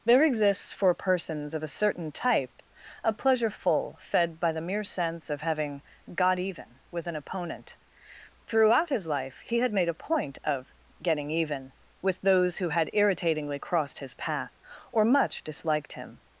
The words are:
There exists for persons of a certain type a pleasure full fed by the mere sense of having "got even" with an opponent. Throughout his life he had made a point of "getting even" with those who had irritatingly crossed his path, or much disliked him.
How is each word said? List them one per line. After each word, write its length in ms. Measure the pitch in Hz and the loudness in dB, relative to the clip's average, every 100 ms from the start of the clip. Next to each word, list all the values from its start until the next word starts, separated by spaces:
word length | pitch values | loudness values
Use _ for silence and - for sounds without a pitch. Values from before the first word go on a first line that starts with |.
There 200 | 220 254 | 6 6
exists 480 | 311 226 208 190 - | 6 4 4 4 -2
for 240 | - 190 | 2 2
persons 580 | 175 190 185 - 151 147 | 4 2 0 0 -4 -4
of 100 | 156 | -4
a 80 | 147 | -4
certain 400 | - 208 - 160 | 0 0 0 -6
type 520 | - 254 185 127 - _ - - - | -2 0 0 -2 -12 _ -20 -20 -4
a 100 | 226 | -4
pleasure 380 | 214 269 254 226 | 0 2 2 0
full 480 | - 185 151 123 147 | 0 0 2 0 -10
fed 380 | - 185 170 160 | -2 0 0 0
by 120 | 170 | -2
the 140 | 160 165 | -2 -4
mere 160 | 202 | -4
sense 460 | 208 - 170 165 - | -2 -2 -2 -4 -6
of 120 | 147 | -4
having 420 | 165 151 147 143 - - - | -2 -2 -2 -6 -14 -20 -12
"got 240 | 175 180 185 | 0 2 2
even" 400 | 190 180 - - _ | -2 -8 -14 -20 _
with 160 | 170 | -6
an 100 | 165 | -6
opponent. 600 | 160 - 190 175 117 - - _ _ - - - _ - | -8 -6 -6 -6 -8 -12 -20 _ _ -20 -20 -20 _ -2
Throughout 420 | 220 214 247 349 | 4 4 4 2
his 160 | 240 | -4
life 360 | 165 143 131 - | -2 -2 -4 -12
he 180 | - 233 | -4 0
had 140 | 247 | 0
made 160 | 208 165 | 2 0
a 140 | 165 | -2
point 360 | - 302 147 - | -2 -2 -2 -4
of 300 | - 135 131 - _ - | -2 -4 -6 -20 _ -6
"getting 260 | 170 151 147 | -2 0 0
even" 440 | 160 151 139 131 _ _ _ | -2 -2 -4 -8 _ _ _
with 180 | 190 180 | -4 0
those 360 | 196 190 180 - | 4 4 2 0
who 120 | 175 | -2
had 200 | 165 160 | 0 0
irritatingly 680 | 208 208 180 170 151 147 143 | 2 2 2 0 0 -2 -6
crossed 400 | - 175 143 - | 0 0 0 -4
his 160 | 135 | -8
path, 420 | - - 147 127 _ - - - | -6 -4 -4 -4 _ -20 -20 -4
or 140 | 226 | 2
much 380 | 220 277 180 - | 4 4 2 -2
disliked 500 | - 143 160 151 - | -4 -4 0 0 -2
him. 260 | 147 110 123 _ _ | -12 -12 -14 _ _